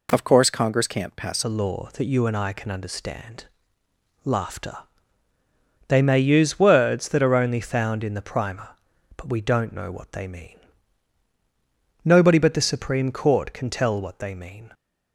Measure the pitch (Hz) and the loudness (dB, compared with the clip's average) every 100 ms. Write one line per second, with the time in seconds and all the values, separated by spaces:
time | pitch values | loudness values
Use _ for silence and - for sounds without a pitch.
0 | - 127 - 131 127 - 113 113 - 104 | 0 -2 6 6 6 0 -2 0 -2 -6
1 | 87 - 95 - 123 107 101 90 - - | -8 -8 -8 -6 -4 -2 -4 -4 -10 -8
2 | 127 131 117 107 98 98 107 95 90 - | -2 0 0 -2 -4 -6 -8 -8 -8 -10
3 | - - 113 113 - _ _ _ _ _ | -10 -12 -16 -20 -20 _ _ _ _ _
4 | _ _ 139 117 90 - - - - _ | _ _ -4 -4 -4 -10 -14 -14 -20 _
5 | _ _ _ _ _ _ _ _ - 135 | _ _ _ _ _ _ _ _ 0 2
6 | 139 135 135 147 151 - 196 147 117 120 | 4 4 4 4 4 4 6 6 4 -2
7 | - 147 131 127 123 120 - 120 110 110 | -2 0 2 2 2 -4 -4 -2 -2 -4
8 | 110 104 - 127 101 95 - _ _ _ | -4 -6 -6 -4 -4 -8 -18 _ _ _
9 | _ - 135 117 104 120 113 95 92 95 | _ -18 -6 -4 0 0 -2 -8 -10 -12
10 | - 101 95 90 80 _ _ _ _ _ | -12 -10 -10 -12 -18 _ _ _ _ _
11 | _ _ _ _ _ _ _ _ _ _ | _ _ _ _ _ _ _ _ _ _
12 | 160 175 175 165 156 156 - - - 135 | 4 6 8 6 2 0 -4 -4 -4 -2
13 | 131 - 151 120 - - 127 - 123 101 | -2 0 2 2 0 -8 -8 -2 -2 -2
14 | 92 - 101 92 90 104 113 _ _ _ | -6 -10 -12 -10 -16 -18 -20 _ _ _
15 | _ | _